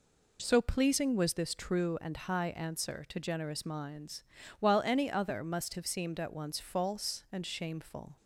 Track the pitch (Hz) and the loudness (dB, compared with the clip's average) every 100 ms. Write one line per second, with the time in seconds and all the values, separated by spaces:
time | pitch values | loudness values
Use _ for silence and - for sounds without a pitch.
0 | _ _ _ - - 240 - - 269 269 | _ _ _ -10 4 6 6 4 4 4
1 | 277 226 170 - 165 - - 180 175 165 | 2 4 2 2 -2 -4 0 2 2 0
2 | 165 151 - 185 175 - 160 160 - 143 | -4 -6 -2 0 0 -2 -6 -4 -4 -6
3 | 147 175 165 165 156 147 165 151 143 151 | -8 -6 -2 -2 -2 -4 -4 -6 -6 -10
4 | 151 - _ - - - 208 202 - 254 | -12 -14 _ -18 -18 2 6 6 6 2
5 | - 196 202 117 160 170 - - - - | 4 0 0 -2 -2 -4 -4 -6 -4 -2
6 | 170 165 165 151 151 - - 185 185 208 | -2 -4 -6 -6 -6 -6 -2 0 0 0
7 | - - - 190 175 - 165 160 - - | -4 -6 -6 -6 -4 -4 -4 -6 -8 -12
8 | - 147 | -12 -16